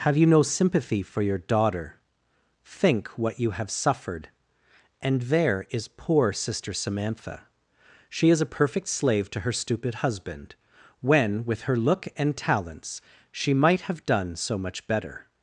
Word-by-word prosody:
Have 150 -1 +2
you 165 - +7
no 160 -1 +8
sympathy 150 - +1
for 105 - -5
your 100 -1 0
daughter? 95 -3 -1 0.6
Think - - +1
what 115 -1 -2
you 120 -2 0
have 110 -1 -6
suffered! - - -2 0.7
And 135 -1 +1
there 130 - +1
is 115 -2 -5
poor 120 - +2
Sister - - -4
Samantha! 105 +3 -5 0.7
She 165 0 +4
is 165 -1 +5
a 160 - +1
perfect 145 +7 -1
slave 105 -8 +1
to - - -5
her 125 - -2
stupid 120 +1 -3
husband, 95 - -5 0.5
when 120 -6 +3
with 115 -2 -3
her 130 -1 0
look 180 +12 +1
and 145 -2 0
talents 85 -7 -3 0.3
she 140 - 0
might 160 +7 +5
have 180 -6 -7
done 90 -4 0
so 110 +5 -2
much 95 -1 -7
better!" 110 -1 -4
115 Hz, 155 wpm, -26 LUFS, 100-145 Hz, 0.7 s, no